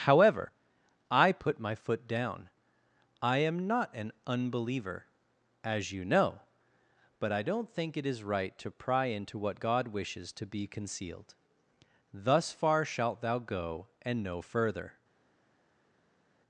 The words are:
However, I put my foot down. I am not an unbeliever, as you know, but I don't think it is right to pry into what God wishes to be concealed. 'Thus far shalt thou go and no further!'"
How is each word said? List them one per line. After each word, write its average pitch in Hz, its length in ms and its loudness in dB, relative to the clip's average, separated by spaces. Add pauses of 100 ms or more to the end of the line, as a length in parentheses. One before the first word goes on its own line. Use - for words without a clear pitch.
However, 143 460 6 (600)
I 147 200 8
put - 280 -2
my 107 160 -2
foot 117 320 -2
down. 113 420 -4 (720)
I 123 160 2
am 160 300 0
not 226 260 0
an 110 180 -6 (140)
unbeliever, 123 800 -2 (580)
as 107 280 -2
you 95 120 -6
know, 110 360 2 (800)
but 107 120 -2
I 104 120 0
don't 208 260 -4
think 165 260 -6
it 143 120 -2
is 120 160 -4
right 98 340 -2
to 107 140 -8
pry 131 360 0
into 104 300 -4
what 101 240 -2
God 120 300 0
wishes 98 440 -6
to 110 140 -10
be 101 220 -6
concealed. 95 680 -10 (760)
'Thus 127 400 2
far 156 320 2
shalt 117 360 -2
thou 120 180 0
go 90 500 -4 (140)
and 123 200 -2
no 87 180 -4
further!'" 95 580 -2 (1500)